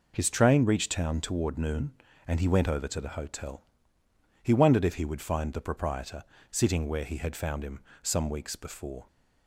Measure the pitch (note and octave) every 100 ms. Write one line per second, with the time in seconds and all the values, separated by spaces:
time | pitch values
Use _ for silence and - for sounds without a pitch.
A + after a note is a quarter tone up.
0 | _ - - - A#2+ C#3+ A2 G#2+ - -
1 | D#2+ D#2+ - F2+ D#2+ C#2 D#2+ D2+ C#3 _
2 | _ _ - E2 F#2 F#2+ F2 D2 C2+ -
3 | C#2 - D2 - C#2+ C2+ _ _ _ _
4 | _ _ _ _ - A#2 D#3 A#2 F2 -
5 | D2+ D2+ - D#2+ D#2 D#2+ - D#2 D#2+ C2+
6 | C2 D2 - - _ - G#2+ F2 D2+ D#2
7 | D2 D2 D#2+ - E2 D2 C#2+ C#2 _ -
8 | - F2+ D#2 D2 - - - - C#2+ C2
9 | - _ _ _